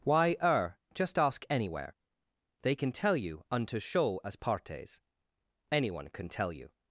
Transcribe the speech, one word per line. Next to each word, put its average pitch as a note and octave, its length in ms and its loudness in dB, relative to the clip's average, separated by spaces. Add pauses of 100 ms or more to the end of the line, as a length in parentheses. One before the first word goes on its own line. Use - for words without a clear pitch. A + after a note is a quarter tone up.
Why, E3 380 4
er, B2+ 380 2 (160)
just F#3 240 0
ask C#3+ 300 2
anywhere. F2 460 -2 (680)
They C3+ 120 2
can C3+ 160 0
tell G3+ 240 2
you E2+ 360 -4
unto A#2 280 0
show' A#2 440 0
as G2+ 120 -8
partes: - 640 -4 (720)
anyone F#2 380 -2
can F2 180 -8
tell F2+ 240 -2
you." C2+ 200 -14 (200)